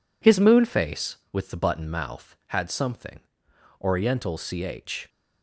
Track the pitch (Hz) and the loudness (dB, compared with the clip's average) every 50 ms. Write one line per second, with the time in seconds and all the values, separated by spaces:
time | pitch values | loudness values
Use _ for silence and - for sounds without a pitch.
0 | _ _ _ _ - 220 208 185 202 214 233 247 240 - - 101 82 76 - - | _ _ _ _ 6 6 6 8 6 8 8 6 6 2 0 -2 -2 -2 -6 -8
1 | - - - _ _ _ - 95 - - - 87 95 90 - - 80 78 82 82 | -10 -12 -12 _ _ _ -6 -6 -6 -6 -6 -2 -2 -2 0 -2 -6 -6 -6 -6
2 | 73 60 58 - - _ _ _ _ _ - 95 87 87 - - 139 127 117 _ | -6 -8 -10 -14 -16 _ _ _ _ _ -4 -4 -4 -4 -6 -6 -4 -6 -6 _
3 | - - - - _ _ _ _ _ _ _ _ _ _ _ _ - 95 92 90 | -14 -16 -16 -16 _ _ _ _ _ _ _ _ _ _ _ _ -2 -2 -2 0
4 | 101 120 131 123 - 95 82 80 - - 92 85 90 87 64 60 _ - - - | 0 -2 -2 -2 -4 -6 -6 -6 -8 -8 -8 -6 -6 -8 -8 -12 _ -10 -12 -12
5 | - _ _ _ _ _ _ _ | -12 _ _ _ _ _ _ _